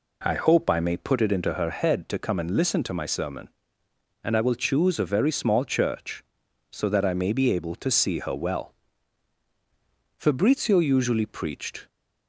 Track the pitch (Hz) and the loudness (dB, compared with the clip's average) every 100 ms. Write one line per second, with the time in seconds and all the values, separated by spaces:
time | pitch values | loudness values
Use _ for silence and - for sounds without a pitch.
0 | _ _ - 80 - 170 - 82 87 87 | _ _ -4 0 4 4 4 0 0 -2
1 | - 127 107 95 87 78 85 - 170 117 | 0 0 2 0 0 -2 -4 -2 0 0
2 | - 98 - 95 82 107 175 185 127 90 | -4 -6 -4 -4 -2 0 0 -2 -2 -4
3 | 76 - 76 67 - _ _ _ _ _ | -4 -4 -6 -8 -14 _ _ _ _ _
4 | _ _ 107 110 120 117 - 135 180 160 | _ _ -2 0 0 -2 0 2 2 0
5 | 90 101 143 - 117 110 135 - 87 57 | 0 0 0 0 0 0 0 -2 -2 -2
6 | - - _ _ _ _ _ - 104 101 | -10 -14 _ _ _ _ _ -4 0 0
7 | 95 90 92 120 131 90 82 82 135 - | 0 0 -2 0 0 0 -4 -6 -2 -2
8 | 104 80 - 69 85 92 - _ _ _ | 0 -2 -4 -4 -4 -4 -8 _ _ _
9 | _ _ _ _ _ _ _ _ _ _ | _ _ _ _ _ _ _ _ _ _
10 | _ _ 156 135 208 269 - 190 151 131 | _ _ 0 4 2 2 4 2 4 2
11 | 123 113 107 - 80 73 - - - _ | 2 0 -2 -4 -6 -6 -12 -12 -20 _
12 | _ _ | _ _